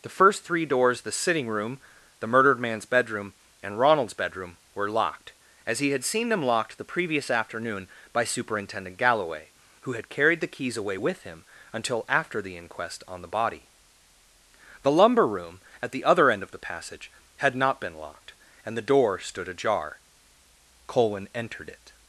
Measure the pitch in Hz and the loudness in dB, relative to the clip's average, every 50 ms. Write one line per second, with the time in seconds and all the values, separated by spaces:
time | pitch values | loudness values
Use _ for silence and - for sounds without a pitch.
0 | - 117 - - 185 196 208 - - - 170 170 160 143 143 127 127 123 123 - | -14 -16 4 6 6 8 6 4 -4 -4 -2 -2 2 2 4 6 6 4 4 2
1 | - 107 - - - 185 170 160 127 113 110 104 104 113 135 - - - - - | -6 -8 -6 -2 0 0 0 0 0 -2 -2 -2 -2 -4 -6 -10 -14 -20 -20 -20
2 | - _ _ _ 113 113 120 131 135 143 131 120 123 117 113 107 - - 127 123 | -20 _ _ _ -4 4 6 8 8 8 6 4 0 -4 -4 -6 -4 2 2 2
3 | 120 113 110 104 101 98 - _ _ _ _ _ - 98 101 110 127 147 156 151 | 2 2 -4 -6 -8 -8 -14 _ _ _ _ _ -10 -8 -2 4 6 6 6 6
4 | 123 95 - - 95 87 82 92 92 87 87 _ _ _ _ 98 101 104 107 113 | 4 -2 -2 -4 -6 -4 -4 -8 -12 -12 -14 _ _ _ _ -4 -4 0 0 0
5 | 104 78 - - _ - - _ _ _ _ _ _ - 117 117 143 139 139 135 | 0 0 -4 -8 _ -20 -20 _ _ _ _ _ _ -6 -2 0 0 0 0 -2
6 | 127 - - 220 240 240 220 185 143 123 117 113 110 - - - - - - 175 | -2 -2 -2 -2 0 0 -2 0 2 2 2 2 0 -2 -10 -16 -14 -6 -4 -4
7 | 180 165 156 143 131 - 127 117 110 - - 113 113 117 107 95 92 - - - | -2 -2 -2 -4 -2 0 -2 -2 -2 -2 -6 -8 -6 -6 -6 -8 -10 -12 -18 -20
8 | - - _ 120 120 - - 127 117 - 110 104 101 95 - 104 95 92 90 92 | -20 -4 _ -2 -2 0 -2 -6 -4 -4 -4 -4 -4 -6 -10 -10 -10 -10 -4 2
9 | 123 123 120 107 92 82 80 76 80 - _ _ _ _ _ _ - 131 123 113 | 2 2 2 2 0 -4 -6 -10 -12 -18 _ _ _ _ _ _ -8 -8 -8 -8
10 | 104 _ - 135 143 160 170 160 175 - - - 143 123 110 117 98 101 95 95 | -8 _ -2 2 4 4 4 2 -4 -8 -6 -6 -6 -6 -4 -4 -4 -4 -4 -2
11 | 120 165 185 - - 92 82 82 - _ - - - - - 113 110 - 127 113 | -4 -4 -4 -6 -12 -16 -16 -16 -20 _ -20 -20 -20 -12 -10 -8 -4 -4 -4 -4
12 | - - 135 151 156 - - 113 98 95 90 85 85 82 - - 87 82 - - | -2 0 0 0 0 -2 -8 -8 -8 -8 -12 -12 -14 -14 -10 -10 -10 -10 -10 -16
13 | - - 92 90 87 82 - 107 117 107 - 90 - _ _ _ _ _ _ _ | -14 -14 -14 -14 -12 -6 -2 -2 -2 -2 -2 -6 -18 _ _ _ _ _ _ _
14 | _ _ _ _ _ _ _ _ _ _ _ _ - - - - - 139 147 165 | _ _ _ _ _ _ _ _ _ _ _ _ -20 -20 -20 -2 0 2 6 6
15 | 202 233 254 240 185 123 104 92 87 82 87 - _ - - - - 123 - 131 | 6 6 6 4 2 2 0 -4 -8 -10 -16 -18 _ -20 -12 -12 -10 -8 -8 -2
16 | - 143 165 180 151 131 110 98 95 - - - - - 87 82 - - - - | 2 4 6 6 6 4 4 2 -4 -12 -14 -16 -12 -12 -12 -12 -12 -16 -16 -16
17 | - - - - _ _ _ - - 139 120 131 135 135 131 - - 90 82 78 | -18 -20 -20 -20 _ _ _ -2 -2 0 0 2 0 0 -2 -4 -8 -10 -10 -10
18 | 78 76 76 - _ - - _ _ - _ - _ 107 113 117 107 104 139 139 | -14 -14 -16 -18 _ -20 -20 _ _ -20 _ -14 _ -8 -8 -6 0 2 2 4
19 | 127 104 95 87 - - - 98 90 90 90 - - 113 104 87 78 76 - - | 4 2 0 -4 -8 -12 -10 -10 -10 -10 -10 -4 -2 -2 -2 -2 -2 -8 -14 -18
20 | _ _ _ _ _ _ _ _ _ _ _ _ _ _ _ _ _ - - 131 | _ _ _ _ _ _ _ _ _ _ _ _ _ _ _ _ _ -2 2 2
21 | 117 107 104 98 98 98 - 120 113 110 - - 82 78 80 _ _ - _ _ | 2 2 0 -4 -8 -8 -8 -10 -8 -8 -12 -14 -14 -16 -18 _ _ -20 _ _
22 | _ | _